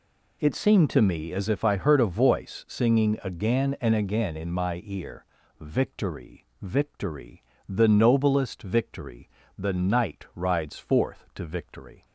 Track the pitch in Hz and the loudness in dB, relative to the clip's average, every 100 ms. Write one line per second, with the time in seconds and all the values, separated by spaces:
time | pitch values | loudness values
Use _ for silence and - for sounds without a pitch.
0 | _ _ _ _ 147 - 208 214 160 139 | _ _ _ _ -2 0 4 4 6 4
1 | 104 82 80 92 101 104 110 98 147 143 | 4 2 -4 -4 -2 0 2 2 2 4
2 | 107 90 127 78 - - - - 120 113 | 2 2 2 2 -4 -18 -16 -2 2 4
3 | 107 107 98 87 107 127 139 139 117 110 | 2 0 -4 -4 -2 0 -2 -2 0 0
4 | 101 107 98 78 82 90 90 87 98 98 | 0 -2 -2 -4 -4 -2 -2 -4 -6 -8
5 | 71 57 _ _ _ _ 76 92 135 - | -8 -12 _ _ _ _ -6 -2 -4 -4
6 | 95 71 57 57 _ _ 95 113 147 _ | -6 -6 -12 -20 _ _ -4 -4 -4 _
7 | 98 73 60 - _ _ - 95 113 104 | -6 -6 -12 -20 _ _ -8 2 4 6
8 | 117 135 139 139 131 - 95 113 - - | 6 4 2 0 -2 -8 -2 -2 -2 -12
9 | 69 62 - _ _ - 101 92 92 120 | -12 -14 -20 _ _ -6 -4 0 0 0
10 | 98 - - - 92 87 78 - _ 131 | -2 -8 -18 -6 -2 -2 -4 -12 _ 0
11 | 65 - _ - 85 85 - - 64 57 | 0 -6 _ -10 -6 -8 -8 -18 -18 -20
12 | _ | _